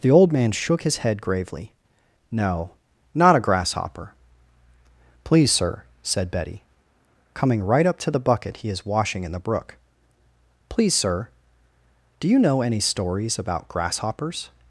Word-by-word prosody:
The 130 Hz, -, +4 dB
old 175 Hz, +3 st, +9 dB
man 125 Hz, -7 st, +2 dB
shook 165 Hz, +10 st, -1 dB
his 155 Hz, -3 st, +1 dB
head 110 Hz, -3 st, -2 dB
gravely. 95 Hz, -3 st, -6 dB, 0.6 s
"No, 95 Hz, -6 st, -2 dB, 0.4 s
not 175 Hz, +3 st, +8 dB
a -, -, +5 dB
grasshopper." 95 Hz, -5 st, -2 dB, 1.1 s
"Please, 155 Hz, -7 st, +5 dB
sir," 90 Hz, -4 st, +1 dB, 0.2 s
said 90 Hz, +9 st, -1 dB
Betty, -, -, -7 dB, 0.7 s
coming 120 Hz, -6 st, 0 dB
right 120 Hz, -, +3 dB
up 180 Hz, -1 st, +2 dB
to 160 Hz, -, -3 dB
the 140 Hz, -, 0 dB
bucket 125 Hz, -1 st, -1 dB
he 110 Hz, -, -8 dB
is 95 Hz, -2 st, -6 dB
washing 105 Hz, -2 st, -1 dB
in 85 Hz, -, -9 dB
the 90 Hz, -, -7 dB
brook 75 Hz, -, -5 dB, 0.9 s
"please, 215 Hz, -6 st, +2 dB
sir, 90 Hz, -, +1 dB, 0.9 s
do 155 Hz, -, -3 dB
you 245 Hz, +7 st, +5 dB
know 135 Hz, -, +4 dB
any 120 Hz, -3 st, -1 dB
stories 100 Hz, +2 st, -1 dB
about -, -, -5 dB
grasshoppers?" 130 Hz, -, -5 dB
110 Hz, 145 wpm, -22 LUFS, 95-150 Hz, 1.1 s, old